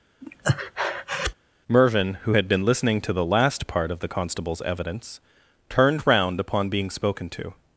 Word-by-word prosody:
Mervyn, 110 -7 +4
who 110 - +1
had 105 -4 +4
been 95 -1 +2
listening 120 -3 +2
to 110 - -3
the 90 -2 -1
last 115 +10 +2
part 85 -2 -2
of 90 -2 -6
the - - -6
constable's 85 -2 -5
evidence, 90 +7 -7 0.5
turned 140 +3 +3
round 90 -4 +4
upon 100 0 -1
being 100 -1 -2
spoken 95 -2 -4
to. - - -10
100 Hz, 145 wpm, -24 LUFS, 90-115 Hz, 0.5 s, Mervyn